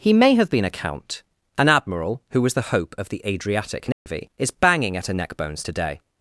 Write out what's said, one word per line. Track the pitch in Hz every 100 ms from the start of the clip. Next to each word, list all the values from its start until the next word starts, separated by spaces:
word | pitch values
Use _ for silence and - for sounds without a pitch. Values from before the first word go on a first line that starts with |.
He | 214
may | 214 262
have | 240 202
been | 123
a | 95
Count. | - 82 73 - - _ _ _ -
An | 147
Admiral, | 147 - 87 82 117 _
who | 131
was | 123
the | 127 -
hope | 104 82 -
of | 95
the | 104
Adriatic | 104 95 101 104 - -
navy, | - - - 82 - _
is | 135
banging | _ 180 170 110
at | 92 87
a |
neckbones | 92 85 - 78 76
today. | - 85 80 73 _ _